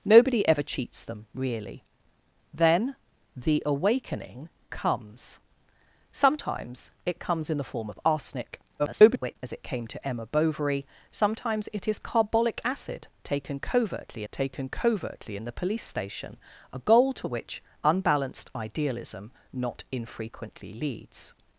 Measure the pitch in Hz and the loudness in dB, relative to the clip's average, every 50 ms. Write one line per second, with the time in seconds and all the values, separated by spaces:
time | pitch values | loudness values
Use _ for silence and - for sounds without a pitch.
0 | _ 190 214 233 240 262 240 226 - - 156 - 143 - - - 120 - - - | _ 10 10 10 10 8 0 2 4 4 2 2 0 -4 -6 -6 -6 0 0 0
1 | - - 110 107 110 _ - 131 131 131 120 110 104 113 120 123 _ _ _ _ | 0 0 -4 -12 -12 _ -8 -4 -4 -4 -4 -4 -6 -10 -12 -14 _ _ _ _
2 | _ _ _ _ _ _ _ _ _ _ - - 165 160 165 185 226 277 269 _ | _ _ _ _ _ _ _ _ _ _ 0 2 4 4 4 2 0 -2 -6 _
3 | _ _ _ _ _ _ _ 131 120 160 151 151 - 151 143 139 160 202 247 269 | _ _ _ _ _ _ _ -4 0 0 0 2 0 0 -2 0 2 0 0 0
4 | - - 139 104 95 95 98 120 147 165 _ _ _ _ - - - 180 135 113 | -2 -6 -8 -8 -8 -12 -14 -14 -16 -16 _ _ _ _ -12 -4 -2 -2 -2 -2
5 | 107 104 104 - - - - - _ _ _ _ _ _ _ _ _ _ _ _ | -6 -12 -6 -2 0 0 0 0 _ _ _ _ _ _ _ _ _ _ _ _
6 | _ _ - - - 269 302 294 - - - - 117 123 123 - - - _ _ | _ _ 2 4 4 4 4 0 -4 -6 -6 -6 -8 -2 0 0 0 0 _ _
7 | - 185 170 _ - - 175 165 151 156 156 147 135 - - 123 110 107 95 - | -6 -6 -6 _ -2 -2 0 2 2 2 2 0 -2 -4 -6 -6 -6 -6 -10 -2
8 | _ 165 156 151 - - - 131 - _ - - _ _ _ - 151 143 - - | _ 0 2 2 0 0 0 -2 -8 _ -14 -20 _ _ _ -4 -4 -2 8 8
9 | 214 226 - - - 123 - _ - 123 147 - - - 139 120 117 110 - - | 8 8 8 2 -4 -6 -6 _ -4 -4 -4 -4 -6 -6 -4 -4 -4 -6 -10 -6
10 | - 139 123 117 113 - - 151 160 160 147 - 147 143 143 139 135 _ - - | -4 -4 -4 -4 -6 0 2 2 4 4 2 0 -2 0 0 -2 -4 _ -20 -20
11 | - _ - - 214 202 226 - - 233 220 214 208 - - 202 - 220 208 - | -16 _ 0 0 2 2 0 -2 -4 -4 -2 -2 -4 -4 -6 -4 -2 -2 -2 -2
12 | - - - 233 220 208 - 226 233 233 - - - 240 269 - - - - - | -6 0 2 2 2 4 2 2 2 2 -2 -2 -4 -4 -2 -2 -4 -4 -6 -8
13 | - - _ _ _ - 143 143 - - 139 139 - - - 247 240 185 127 - | -10 -18 _ _ _ -2 -2 -2 -2 -4 -6 -4 -4 0 2 2 2 0 -4 -8
14 | - - - 113 104 - - - 139 139 - - 135 131 - - - 240 233 180 | -10 -10 -10 -8 -8 -8 -4 -4 -4 -4 -2 -6 -6 -6 -4 0 0 0 0 0
15 | - - - - - - 104 98 113 120 - - 180 185 214 233 - - - - | -4 -8 -10 -10 -10 -10 -8 -6 -8 -8 -6 -4 -4 -4 2 4 4 4 4 2
16 | 101 101 - - - - - - _ - - - - _ - 127 - - 220 240 | -4 -4 -8 -10 -10 -12 -14 -16 _ -20 -20 -20 -20 _ -14 -6 4 6 6 6
17 | 262 269 254 - - 151 120 117 - - - - _ _ _ _ - 151 170 190 | 6 4 -2 -4 -6 -4 -4 -6 -6 -8 -14 -14 _ _ _ _ 2 2 2 4
18 | 185 180 147 143 139 131 - - - - _ 120 110 110 _ 156 151 139 120 110 | 2 2 2 2 0 -2 -4 -6 -6 -4 _ -8 -8 -6 _ -2 -2 -2 -2 -2
19 | - - - 95 101 110 _ _ _ _ - 127 123 120 113 - - _ - 123 | -2 -4 -4 -4 -10 -14 _ _ _ _ -6 -4 -4 -4 -6 -8 -10 _ -6 -6
20 | 113 - - - 110 113 - - 123 107 _ - - 95 98 113 147 147 117 107 | -6 -8 -8 -10 -10 -10 -8 -12 -12 -12 _ -14 -14 -12 -8 -6 -6 -6 -6 -6
21 | - _ - - - - - _ _ _ _ | -10 _ -4 -4 -4 -4 -6 _ _ _ _